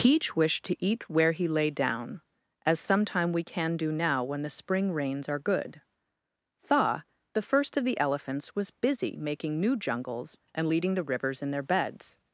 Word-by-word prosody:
Each 290 +6 +5
wished 160 -1 +3
to 180 - -3
eat 220 +5 0
where 160 0 +5
he 170 +1 -1
lay 155 -1 +2
down, 120 +2 -2 0.4
as 160 +1 +4
sometime 190 -2 +2
we 170 0 +1
can 165 -1 -2
do 160 -1 -1
now 155 -5 +2
when 145 +3 -4
the 150 - -4
spring 190 +6 -1
rains 140 -3 -2
are 145 - 0
good. 185 +7 -2 0.9
Tha, - - +4 0.3
the 220 - +1
First 275 +6 +1
of 275 - +2
the 255 - 0
Elephants, 140 0 -1
was 205 -1 -2
busy 255 +1 -1
making 150 +1 -3
new 225 +9 +3
jungles 125 - -5 0.2
and 160 0 0
leading 170 +4 +2
the 185 -2 0
rivers 135 0 -2
in 140 0 -2
their 140 0 -2
beds. 135 - -2
160 Hz, 185 wpm, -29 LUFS, 145-190 Hz, 0.9 s, Each